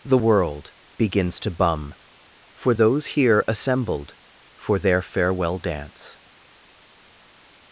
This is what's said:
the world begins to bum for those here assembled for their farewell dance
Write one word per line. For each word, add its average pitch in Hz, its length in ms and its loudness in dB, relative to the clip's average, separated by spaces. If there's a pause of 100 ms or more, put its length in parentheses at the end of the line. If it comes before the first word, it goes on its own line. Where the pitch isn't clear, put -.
the 131 140 2
world 98 560 2 (260)
begins 95 440 0
to 104 100 -4
bum 80 420 -2 (640)
for - 180 0
those 113 460 2
here 113 300 4
assembled 107 680 -2 (400)
for - 240 -2
their 90 220 2
farewell 90 580 -2
dance 73 600 -8 (1500)